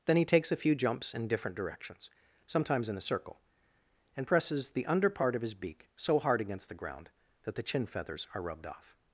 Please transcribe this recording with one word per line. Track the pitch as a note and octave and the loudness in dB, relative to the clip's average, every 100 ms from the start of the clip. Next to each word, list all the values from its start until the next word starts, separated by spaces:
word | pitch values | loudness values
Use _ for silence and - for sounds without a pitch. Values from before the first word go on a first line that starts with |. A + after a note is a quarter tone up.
Then | - E3 | 6 4
he | |
takes | E3 E3+ - | 8 6 4
a | |
few | E3 D#3 | 0 2
jumps | D3 B2 A#2+ - | 4 2 0 -4
in | A#2 A2+ | -4 0
different | A2 G#2 | 0 -2
directions, | F2+ F2+ - - - - _ _ _ | -4 -6 -6 -14 -16 -20 _ _ _
sometimes | - E3 D3+ C3+ A2+ | -2 -2 2 0 0
in | F#2+ | -4
a | |
circle, | - A2+ - - _ _ _ _ _ _ _ - | -2 -4 -4 -16 _ _ _ _ _ _ _ -10
and | C3 | 2
presses | E3+ - D3 C3 | 2 2 -4 -2
the | - B2 | -4 0
under | F3 G3 | 2 2
part | G3 C3 A#2+ | 2 0 0
of | |
his | A2+ | -4
beak | G2+ F#2 D#2 - - | -6 -10 -10 -20 -8
so | - D3+ | 2 2
hard | D3 A#2+ | 4 2
against | G2+ F#2 - | 0 -6 -10
the | |
ground | - E2 C2+ E2 _ _ _ | -10 -10 -10 -16 _ _ _
that | - A2+ | -6 -6
the | |
chin | - C#3 A2+ | -2 -2 -2
feathers | G2 E2 D2+ - | -4 -6 -8 -8
are | G2+ | -6
rubbed | F2 D#2+ D#2+ | -6 -8 -12
off. | - - _ _ | -14 -18 _ _